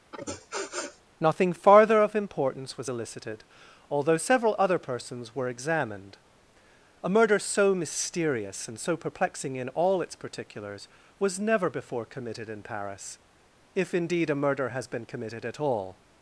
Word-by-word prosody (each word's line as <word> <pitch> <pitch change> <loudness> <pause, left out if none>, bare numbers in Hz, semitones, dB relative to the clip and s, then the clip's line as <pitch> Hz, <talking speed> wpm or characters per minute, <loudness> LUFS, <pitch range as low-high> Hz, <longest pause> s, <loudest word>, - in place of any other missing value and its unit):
"Nothing 165 +3 +3
farther 210 +5 +9
of 210 +1 +2
importance 135 -10 -3
was - - -7
elicited, 110 -2 -9 0.5
although 145 +3 +3
several 225 +5 +3
other 190 -3 +4
persons 120 -2 -9
were 130 -2 -3
examined. 125 -7 -4 0.9
A 170 - -3
murder 210 0 +6
so 195 -1 +3
mysterious, 145 - -3
and 115 -2 -12
so 170 -3 -1
perplexing 155 -3 -4
in 130 0 -6
all 180 +5 +2
its - - -6
particulars, 100 -1 -12 0.3
was 200 -1 -1
never 215 -5 +2
before 120 -6 -7
committed 115 -4 -11
in 105 -2 -11
Paris, 100 -3 -10 0.6
if 185 -1 -1
indeed 170 -3 0
a - - +2
murder 140 -2 0
has 130 -3 -6
been 120 -1 -8
committed 115 +1 -10
at 120 +5 -8
all. 95 -10 -2
145 Hz, 140 wpm, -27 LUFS, 115-180 Hz, 0.9 s, farther